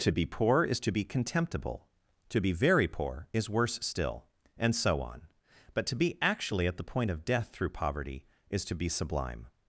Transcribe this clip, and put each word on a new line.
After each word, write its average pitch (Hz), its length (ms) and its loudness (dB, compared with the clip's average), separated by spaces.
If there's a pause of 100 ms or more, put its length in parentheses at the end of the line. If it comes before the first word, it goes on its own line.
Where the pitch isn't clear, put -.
To 101 100 4
be 85 140 2
poor 127 400 4
is 117 140 0
to - 120 0
be 104 140 0
contemptible, - 800 -2 (440)
to 113 100 2
be 92 140 2
very 123 340 4
poor 69 460 -6
is 110 160 0
worse 117 320 0
still, 62 460 -4 (300)
and 113 160 2
so 82 280 2
on; 60 260 -10 (460)
but 113 140 0
to 131 80 -2
be 165 260 0
actually 110 440 0
at 87 120 0
the 87 60 -8
point 117 260 -2
of 78 160 -4
death 123 260 0
through 87 200 -2
poverty 71 520 -4 (260)
is 101 140 -2
to - 120 -4
be 85 120 -2
sublime. 64 600 -4 (200)